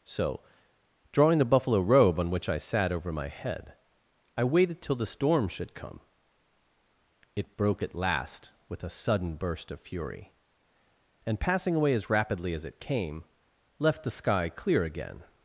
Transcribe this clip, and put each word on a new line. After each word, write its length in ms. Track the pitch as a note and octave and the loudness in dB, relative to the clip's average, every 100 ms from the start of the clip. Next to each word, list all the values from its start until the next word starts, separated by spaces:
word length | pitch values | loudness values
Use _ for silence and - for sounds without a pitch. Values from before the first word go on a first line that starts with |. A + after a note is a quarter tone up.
So, 380 | - - E2 - _ _ _ _ _ _ _ | -10 -2 -2 -2 _ _ _ _ _ _ _
drawing 260 | - D3+ E3 | 4 6 6
the 80 | |
buffalo 340 | B2 C3 - G#2+ | 4 4 4 2
robe 400 | F#2 C3+ G#2 E2 | 6 8 8 4
on 120 | E2+ | 0
which 180 | F2+ - | -2 -2
I 80 | D#2 | -4
sat 340 | - A2 F#2 | -2 0 0
over 200 | F2 F2 | -2 -4
my 160 | D#2 C#2+ | -6 -6
head, 480 | - B2 F2 - - _ _ _ _ _ - | -8 -8 -8 -10 -20 _ _ _ _ _ -2
I 60 | |
waited 380 | B2+ E3 F#3 E3 | 2 4 2 -2
till 140 | - | -4
the 100 | C3 | -2
storm 420 | A2 - C#3 E3 G2 | -4 -2 2 2 0
should 260 | - F2 | -4 -10
come. 280 | - - - _ _ _ _ _ _ _ _ _ _ _ _ _ - | -10 -14 -14 _ _ _ _ _ _ _ _ _ _ _ _ _ -8
It 200 | - - | -8 0
broke 280 | G#2 G2 | 0 2
at 120 | - | -4
last 560 | E2 F#2 D2+ A#1+ - - _ _ | -2 0 0 -4 -14 -20 _ _
with 160 | - | -10
a 60 | E2+ | -8
sudden 460 | - - G#2 F2 D#2 | -6 -2 0 -2 -4
burst 340 | F2+ D#2+ - | -6 -6 -8
of 100 | - | -14
fury, 560 | - F2+ C#2+ G1+ - _ _ _ _ _ _ _ _ _ | -8 -8 -8 -10 -16 _ _ _ _ _ _ _ _ _
and 160 | - A2 | -4 -2
passing 360 | - F#3 F3 E3 | 0 0 0 2
away 180 | D3 | 2
as 160 | A#2+ - | 2 2
rapidly 440 | G#2+ G#2+ F#2 F2+ | 0 2 -2 -2
as 100 | D#2+ | -4
it 160 | D2+ - | -6 -12
came, 440 | - C3+ E2 D#2 - _ _ _ _ _ | -4 -4 -2 -6 -12 _ _ _ _ _
left 260 | D#3 - | 0 0
the 60 | A#2+ | -6
sky 400 | - - G2 E2+ | -4 0 0 0
clear 340 | - G#3 C#3+ | -4 0 2
again. 380 | E2 D#2+ G1+ G1+ - _ | 0 -6 -10 -12 -20 _